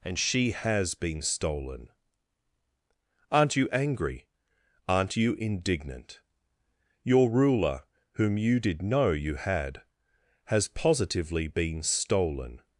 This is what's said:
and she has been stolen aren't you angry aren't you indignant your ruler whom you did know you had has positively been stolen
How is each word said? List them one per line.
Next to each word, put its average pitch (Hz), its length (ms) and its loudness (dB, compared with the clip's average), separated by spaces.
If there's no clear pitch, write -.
and 90 140 -6
she 123 340 0
has 104 440 -2
been 80 260 -6
stolen 67 680 -4
aren't 147 240 4
you 131 160 2
angry 123 560 -2
aren't 95 280 0
you 113 240 2
indignant 87 840 -4
your 127 260 6
ruler 113 540 2
whom 104 240 2
you 117 220 2
did 87 240 -2
know 113 300 2
you 73 240 -2
had 73 460 -4
has 110 220 0
positively 85 800 -2
been 80 360 -4
stolen 71 800 -2